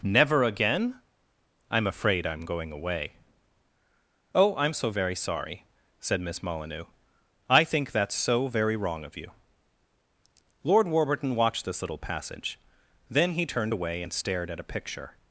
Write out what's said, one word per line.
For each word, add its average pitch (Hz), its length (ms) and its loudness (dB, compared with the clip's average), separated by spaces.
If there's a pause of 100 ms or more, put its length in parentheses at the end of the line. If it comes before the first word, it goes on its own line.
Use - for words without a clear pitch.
"Never 135 400 6
again?" 120 560 0 (680)
"I'm 110 180 2
afraid 95 380 0
I'm 80 200 -4
going 82 260 -4
away." 76 460 -4 (1160)
"Oh, 196 220 6
I'm 143 180 0
so - 160 -2
very 95 260 0
sorry," 82 520 -6 (320)
said 95 220 -2
Miss 85 200 -6
Molyneux. 80 440 -6 (640)
"I 139 140 8
think 147 280 -2
that's 104 240 2
so 123 320 2
very 110 280 0
wrong 85 300 -2
of 76 100 -14
you." - 160 -10 (1300)
Lord 196 240 4
Warburton 143 480 0
watched 113 300 2
this - 160 -4
little 82 160 -4
passage; - 600 -8 (500)
then 165 240 2
he 165 120 -2
turned 113 280 -2
away 87 320 -2
and 82 120 -8
stared 90 380 -4
at 85 100 -8
a - 40 -12
picture. - 520 -10 (140)